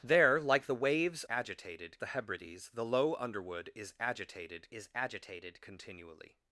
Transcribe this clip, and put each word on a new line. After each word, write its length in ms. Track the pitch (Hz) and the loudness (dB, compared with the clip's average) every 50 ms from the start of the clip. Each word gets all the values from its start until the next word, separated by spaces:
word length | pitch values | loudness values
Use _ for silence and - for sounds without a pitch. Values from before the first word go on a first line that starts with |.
| - | 4
There, 380 | 123 156 175 160 131 135 160 | 6 8 8 10 8 6 4
like 240 | 151 139 135 143 - | 6 4 4 4 4
the 80 | - 135 | 0 0
waves 520 | 117 131 139 147 160 165 175 170 - - - | 2 4 4 4 4 2 0 -2 -4 -4 -2
agitated 680 | 117 123 120 - 92 - - 95 85 82 85 82 - _ | -2 -2 -2 -4 -8 -10 -10 -12 -10 -10 -10 -12 -8 _
the 60 | 104 | -8
Hebrides, 640 | - - 135 117 98 95 85 87 85 82 92 - - | -4 -4 -4 -2 -2 -6 -6 -6 -12 -12 -14 -16 -10
the 140 | - 117 117 | -4 -4 0
low 300 | 113 123 127 143 156 160 | 2 4 4 4 4 2
underwood 560 | - 123 120 104 101 90 90 87 87 85 - _ | 0 -4 -4 -4 -4 -4 -4 -6 -6 -6 -8 _
is 180 | 110 104 95 - - | -10 -12 -12 -4 -2
agitated 720 | 120 123 120 104 95 - - 95 87 82 85 82 - _ | -2 -2 -2 -2 -8 -10 -10 -12 -10 -10 -12 -14 -14 _
is 180 | 113 113 98 - - | -14 -14 -14 -6 -4
agitated 680 | 120 131 123 - 101 - - 95 87 90 90 87 - | -4 -4 -4 -4 -10 -12 -12 -12 -12 -12 -14 -14 -14
continually. 760 | - - 101 87 - - 95 87 85 82 80 82 85 - _ _ _ _ | -18 -16 -16 -16 -14 -14 -14 -14 -14 -16 -16 -18 -20 -20 _ _ _ _